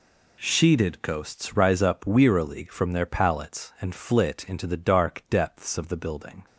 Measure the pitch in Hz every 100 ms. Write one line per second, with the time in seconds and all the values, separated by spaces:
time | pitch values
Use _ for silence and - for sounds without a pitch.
0 | _ _ _ _ - - 165 143 92 -
1 | - 78 76 - - - 95 90 95 87
2 | - 117 131 92 76 73 82 - 90 90
3 | 87 - 90 76 76 - - _ 95 -
4 | - 120 85 - - 90 90 82 85 92
5 | 82 - _ 98 78 _ - - 80 85
6 | 85 73 - 92 -